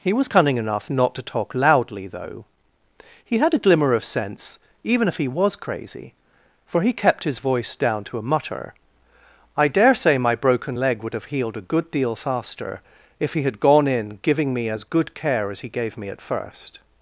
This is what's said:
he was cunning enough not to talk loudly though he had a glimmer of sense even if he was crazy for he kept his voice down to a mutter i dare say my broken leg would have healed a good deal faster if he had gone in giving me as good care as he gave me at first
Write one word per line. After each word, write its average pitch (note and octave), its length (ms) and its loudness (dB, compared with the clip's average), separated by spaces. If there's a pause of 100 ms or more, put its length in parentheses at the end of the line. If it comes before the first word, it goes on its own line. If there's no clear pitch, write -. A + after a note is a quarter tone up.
he F#3 100 0
was B3+ 140 0
cunning D3 320 4
enough G#2+ 320 -2
not C3 260 2
to B2+ 80 -10
talk - 300 -6
loudly B2+ 540 2
though F#2 380 -12 (800)
he A3+ 140 0
had D#4 140 4
a B3 60 2
glimmer D#3 340 4
of A2+ 120 0
sense - 540 -6 (260)
even A3+ 240 2
if - 80 -4
he D3 100 0
was F3+ 300 0
crazy - 560 -10 (520)
for E3+ 180 0
he A#3 100 2
kept - 320 2
his C#3 140 -2
voice B2+ 360 -2
down A2 300 0
to - 120 -8
a G#2+ 60 -6
mutter C3+ 500 -4 (840)
i D3 100 4
dare G#3 260 6
say D3+ 240 2
my A#2+ 200 2
broken B2+ 400 2
leg B2 260 -2
would A2+ 120 -6
have A2 120 -8
healed A#2+ 320 -4
a G#2 40 -8
good D#3+ 280 -2
deal B2+ 240 -2
faster A#2+ 680 -6 (380)
if - 140 -2
he D#3 80 -2
had C3 180 -2
gone D3 280 6
in G#2+ 340 -2
giving C#3+ 320 0
me A#2 160 -2
as G#2+ 140 -6
good - 320 -2
care A#2 340 -2
as G2+ 120 -10
he B2 60 -10
gave A2+ 300 -6
me G2+ 120 -8
at - 120 -12
first - 560 -8 (240)